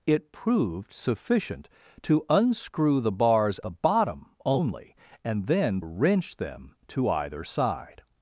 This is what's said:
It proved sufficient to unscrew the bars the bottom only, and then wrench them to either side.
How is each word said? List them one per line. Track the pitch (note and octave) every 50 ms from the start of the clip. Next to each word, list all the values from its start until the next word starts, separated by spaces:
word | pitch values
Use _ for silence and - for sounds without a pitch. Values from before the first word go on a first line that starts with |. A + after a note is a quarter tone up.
| _
It | - D3+ D3+ - _
proved | - - - A3 B3 G#3+ C3 F#2 D#2+ F2+ G#2 _ -
sufficient | - - C3 A#2 - - - A#3+ A3 - - - C#2 - - _ _ _ - _ - -
to | - D3+ D#3 - -
unscrew | D3+ F#3+ A#3 B3+ A#3 - - - - D#3 D#3 D3+ C#3+ C3+
the | A2+ A2
bars | G2 F#2+ A#2 A#2 A2+ A2 G#2+ G#2 G2 -
the | - G#2+
bottom | F2+ _ - D#3 G3+ A3+ G#3+ F3+ D#3 C#2+ - _ _ _ -
only, | C3 C3+ - E3+ B2 D#2+ A1+ - - _ _ - - - _ _
and | A2+ A2 G#2 F#2
then | A2 D#3 G3 F3 A#2+ F#2+ F#2+
wrench | E2 D#2+ E2 F2+ B2+ F3+ G3+ F#3+ E3+ - -
them | _ G2 D2 C2 B1+ C2 B1+ _ _ _ -
to | - C3 B2+ G#2+
either | E2+ D#2 D2 D2 C#2+ D2 -
side. | - - - C3 A2+ F2+ B1 - - - - _ _ _ _